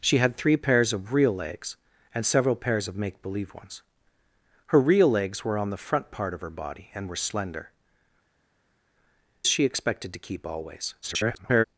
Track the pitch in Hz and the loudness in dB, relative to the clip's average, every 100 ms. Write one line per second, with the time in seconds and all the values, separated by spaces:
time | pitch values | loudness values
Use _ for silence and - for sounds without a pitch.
0 | - 131 123 120 - 151 139 120 113 104 | 2 2 2 2 2 2 4 4 4 -2
1 | 98 139 135 95 78 - - - _ _ | -2 2 2 2 -6 -8 -12 -16 _ _
2 | _ 113 110 139 131 120 123 107 101 95 | _ -4 2 2 2 0 0 -2 -2 -6
3 | 101 - 95 101 95 - 95 - _ _ | -6 -6 -6 -6 -6 -12 -16 -18 _ _
4 | _ _ _ _ _ _ - 151 135 196 | _ _ _ _ _ _ 4 4 6 6
5 | 170 107 98 101 113 104 101 98 - 147 | 6 4 0 -4 -4 -2 -2 -6 -2 -4
6 | - - 98 87 82 82 76 73 - 101 | -4 -6 -4 -4 -10 -8 -10 -10 -12 -10
7 | 98 87 - 104 95 80 - _ _ _ | -8 -6 -4 -4 -6 -8 -14 _ _ _
8 | _ _ _ _ _ _ _ _ _ _ | _ _ _ _ _ _ _ _ _ _
9 | _ _ _ _ - - 135 - - 104 | _ _ _ _ -2 2 0 0 -4 -4
10 | 95 90 - 95 80 80 80 80 - - | -8 -12 -10 -10 -8 -8 -10 -10 -12 -12
11 | - - 113 - - 120 113 | -8 -2 -2 -4 2 4 4